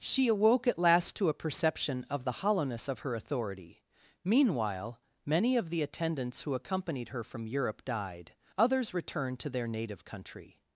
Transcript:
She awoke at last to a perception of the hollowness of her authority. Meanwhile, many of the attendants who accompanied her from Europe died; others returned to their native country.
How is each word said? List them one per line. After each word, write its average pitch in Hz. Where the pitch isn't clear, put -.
She 262
awoke 220
at 226
last 175
to 190
a 151
perception 151
of 131
the 131
hollowness 156
of 131
her 131
authority. 101
Meanwhile, 120
many 202
of 190
the 160
attendants 143
who 143
accompanied 135
her 120
from 113
Europe 117
died; 95
others 240
returned 131
to 151
their 120
native 110
country. 95